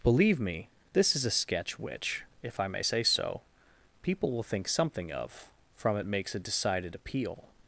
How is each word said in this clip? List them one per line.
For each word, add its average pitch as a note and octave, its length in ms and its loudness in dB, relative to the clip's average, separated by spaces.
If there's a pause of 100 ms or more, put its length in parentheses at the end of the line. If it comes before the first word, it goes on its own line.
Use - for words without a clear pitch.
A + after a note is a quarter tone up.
Believe D3+ 360 6
me, F2+ 280 -4 (260)
this F#3+ 220 4
is C3+ 100 -2
a A2+ 60 2
sketch - 460 -2
which, - 440 -6 (200)
if A#2+ 180 -6
I G2 80 0
may G2 140 -4
say A2+ 240 0
so, - 380 0 (600)
people F3+ 300 0
will A#2 120 -2
think G2 240 -2
something F2+ 440 0
of, - 340 -8 (300)
from G#2+ 220 0
it G2 100 -4
makes G2 260 -2
a G#2 60 -2
decided F#2 560 -2
appeal. - 480 -4 (240)